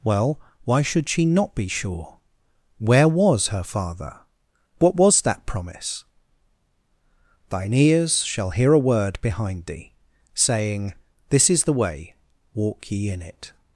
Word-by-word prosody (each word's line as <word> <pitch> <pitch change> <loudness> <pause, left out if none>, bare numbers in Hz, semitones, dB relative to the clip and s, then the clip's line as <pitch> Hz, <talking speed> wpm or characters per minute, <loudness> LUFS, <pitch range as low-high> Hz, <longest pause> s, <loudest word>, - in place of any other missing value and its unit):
Well, 110 +8 -1 0.2
why 125 +4 +1
should 150 +1 -1
she 170 -2 +1
not 185 +5 +1
be 110 -5 -5
sure? 90 -5 -7 0.6
Where 125 +7 +5
was 165 - +3
her 100 -3 -6
Father? 90 -3 -9 0.6
What 175 +2 +4
was 190 +2 +6
that - - -3
promise: 90 -5 -9 1.4
"Thine 95 +3 -6
ears 160 +4 +4
shall 110 -5 -4
hear 125 +10 +3
a 155 - +7
word 105 - -1
behind 100 -6 -5
thee - - -14 0.4
saying: 105 -3 0 0.4
"This 140 -1 +6
is 175 -4 +3
the 155 - +1
way, 85 - -5 0.4
walk 105 0 -6
ye 100 0 -4
in 90 -2 -8
it."' 85 - -18
110 Hz, 140 wpm, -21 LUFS, 95-150 Hz, 1.4 s, a